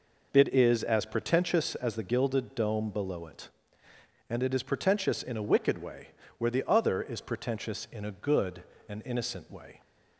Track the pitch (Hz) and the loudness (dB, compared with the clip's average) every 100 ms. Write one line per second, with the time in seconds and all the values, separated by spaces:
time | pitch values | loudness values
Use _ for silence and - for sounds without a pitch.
0 | _ _ _ 139 135 131 120 117 120 110 | _ _ _ 6 6 6 6 4 2 0
1 | - 113 - 170 180 170 - - 123 110 | 0 -4 2 0 2 0 0 -4 -4 -4
2 | 95 123 135 139 113 - 107 107 110 101 | 0 2 2 0 -2 -2 0 0 -2 -4
3 | 95 87 82 - - _ _ _ - - | -4 -6 -10 -14 -20 _ _ _ -20 -20
4 | - _ _ 120 131 131 - 131 190 208 | -20 _ _ -2 0 -2 -2 0 2 2
5 | - 120 - 113 104 214 - 90 82 69 | 0 -2 -4 -6 2 2 2 -4 -8 -12
6 | - _ - _ 117 123 139 208 143 98 | -18 _ -20 _ 0 0 2 2 4 0
7 | 123 117 - 120 - 110 - 104 - 110 | -2 -8 -6 -6 -4 -6 -6 -8 -10 -8
8 | 104 95 139 143 95 90 - - - 104 | -8 -6 0 2 0 -6 -18 -20 -10 -10
9 | 135 120 113 92 - 92 73 - _ _ | -4 -4 -4 -10 -12 -16 -16 -20 _ _
10 | _ | _